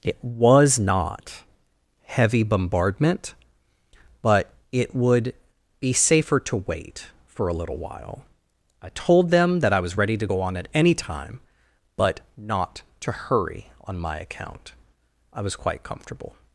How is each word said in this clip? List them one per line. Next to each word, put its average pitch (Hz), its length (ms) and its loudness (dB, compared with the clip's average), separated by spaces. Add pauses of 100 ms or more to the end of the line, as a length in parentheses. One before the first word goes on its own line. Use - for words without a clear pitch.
It - 200 -4
was 123 560 6
not 95 640 -2 (600)
heavy 113 380 2
bombardment, 104 920 0 (840)
but 104 300 2 (200)
it 123 240 -2
would 123 380 2 (460)
be 127 140 -2
safer 156 460 2
to - 160 -4
wait - 520 -8 (200)
for - 200 -4
a 85 60 -2
little 82 240 -6
while. - 480 -14 (560)
I 85 140 -16
told 175 340 4
them 175 300 2
that 110 140 2
I 98 60 2
was 90 200 -4
ready 107 200 0
to 104 100 -4
go 95 180 -2
on 92 140 -4
at 90 180 -10
any 156 200 4
time, 85 460 -8 (560)
but 98 240 0 (160)
not 104 460 -6 (180)
to - 120 -6
hurry - 600 -4 (160)
on 95 100 -8
my 80 200 -6
account; - 560 -14 (580)
I 110 100 -10
was 101 140 -6
quite - 260 -6
comfortable. - 540 -16 (200)